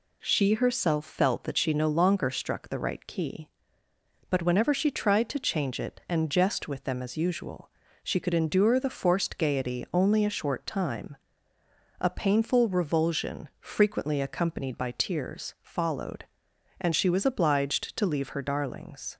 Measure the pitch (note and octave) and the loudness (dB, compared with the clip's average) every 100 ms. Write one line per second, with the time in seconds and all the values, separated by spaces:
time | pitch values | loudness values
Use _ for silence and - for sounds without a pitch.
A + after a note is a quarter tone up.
0 | _ _ - - G3 G#3+ B3 - F3 D3+ | _ _ -4 2 4 4 2 2 0 0
1 | - - C#3 - - - - D3 D#3 D3+ | -2 2 2 2 -2 -2 0 2 2 4
2 | F#3 G3 C3 - - A#2 - C3 B2+ - | 4 4 0 -2 -4 -6 -4 -4 -4 -6
3 | - - D#3+ - D#3 _ _ _ _ _ | -8 -6 -4 -6 -14 _ _ _ _ _
4 | _ _ _ F3+ F3 F3+ A#3 C#4 D4 - | _ _ _ 0 2 2 2 2 0 0
5 | G#3+ G3+ A#3 C#4 - - C#3 B2 A#2 - | 2 2 0 -4 -2 -2 -2 -2 -6 -8
6 | - E3+ D#3+ F3 F#3+ - - C3+ - B2+ | -4 0 2 2 2 0 -6 -6 -4 -4
7 | B2+ - F3 E3+ - D3+ - _ _ _ | -4 -2 -2 -2 -8 -10 -16 _ _ _
8 | - F3+ - E3+ D#3+ F#3 G#3 B3+ C4 - | -4 -2 0 0 2 4 4 2 0 0
9 | F3+ F#3+ - - D3+ C#3 C3 B2 - F3 | 2 2 -2 -2 0 0 -2 -4 -2 2
10 | F#3+ G#3+ G#3 - D3 C3+ - G3+ E3 A2+ | 4 4 2 0 -2 -2 -4 -2 -2 -4
11 | - C#3+ _ _ _ _ _ _ _ - | -8 -16 _ _ _ _ _ _ _ -2
12 | F3 - G3 G#3+ A3+ B3 A#3 F3+ D3+ D#3+ | -2 0 2 2 4 4 4 2 2 2
13 | E3 D#3+ B1 D2+ - _ - - G#3 - | 2 0 -6 -8 -12 _ -12 2 2 4
14 | - D3 C#3 - E3+ - C3+ A#2+ B2+ - | -2 -2 -2 0 -2 0 -6 -4 -6 -4
15 | - E3 - - - _ - - E3 C#3+ | -2 -2 -4 -8 -14 _ -8 -2 -2 -2
16 | G#1 G1+ - _ _ _ _ _ F3 D#3+ | -6 -10 -16 _ _ _ _ _ -2 2
17 | F#3 F3+ B3+ - D#3+ C#3+ C#3 - - - | 2 2 0 2 2 2 0 -4 -6 -4
18 | G3 D3 C3+ C#3+ C3+ C#3+ C#3 G1+ G1+ - | -2 0 -2 -4 -4 -2 -4 -6 -12 -12
19 | - | -12